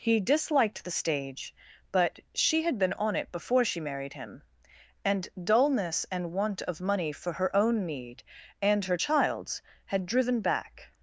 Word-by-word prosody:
He 230 -1 +4
disliked 275 -1 +2
the - - -7
stage, 140 -6 -2 0.4
but - - +2
she 320 0 +3
had 330 -10 0
been 190 -1 +2
on 210 +1 -1
it - - -3
before 245 +9 +2
she 195 -7 -1
married 140 -3 -5
him, - - -11 0.6
and 200 -2 0
dullness 215 - +3
and 180 -2 -3
want 200 +1 -1
of 180 -1 -5
money 185 -4 0
for 175 +4 -5
her 185 +2 -1
own 215 0 +3
need 130 -5 -8 0.4
and 205 0 +4
her 180 -1 +1
child's 295 - +1 0.3
had 190 -2 -1
driven 250 +2 +2
back. - - -3
195 Hz, 165 wpm, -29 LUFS, 170-230 Hz, 0.6 s, He